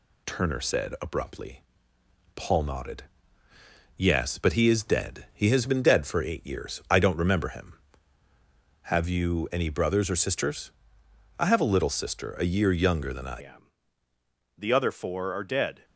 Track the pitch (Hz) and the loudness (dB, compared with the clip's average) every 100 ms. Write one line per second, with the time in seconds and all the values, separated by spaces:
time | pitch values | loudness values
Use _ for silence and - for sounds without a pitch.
0 | _ _ - - 90 64 - 60 52 - | _ _ -12 -2 -2 -2 -2 -2 -4 -8
1 | - 69 60 - 53 64 _ _ _ _ | -4 -4 -6 -10 -14 -16 _ _ _ _
2 | _ _ _ - - 87 73 65 62 58 | _ _ _ -14 0 0 0 -6 -8 -12
3 | - _ _ _ _ - - - _ - | -16 _ _ _ _ -20 -20 -20 _ 0
4 | 92 67 62 - 95 95 117 110 - 60 | 2 4 0 0 0 4 4 4 2 -2
5 | 50 - - _ 104 131 127 131 131 95 | -2 -14 -20 _ 2 2 2 2 4 4
6 | 71 87 69 82 - 62 62 - - 95 | 2 -4 -4 -8 -8 -10 -8 -14 2 4
7 | 92 80 87 92 - - - - _ _ | 4 2 2 2 0 -8 -16 -20 _ _
8 | _ _ _ _ _ _ _ _ - 85 | _ _ _ _ _ _ _ _ -2 0
9 | 85 90 87 85 78 87 80 76 78 101 | 0 0 0 0 -2 -4 -4 0 0 2
10 | 101 90 - - 143 147 - _ _ _ | 0 -2 -2 -2 -4 -4 -14 _ _ _
11 | _ - _ - 170 226 131 95 73 - | _ -20 _ -4 2 2 4 4 2 -2
12 | 64 - 53 - 87 95 101 87 90 82 | -6 -8 -8 -4 0 2 2 4 2 2
13 | 67 64 65 62 67 64 _ _ _ _ | -4 -8 -10 -12 -14 -20 _ _ _ _
14 | _ _ _ _ _ _ 104 127 127 - | _ _ _ _ _ _ 0 2 2 -4
15 | 95 92 92 92 101 131 92 64 _ | -6 -4 -4 -6 -4 -2 -2 -6 _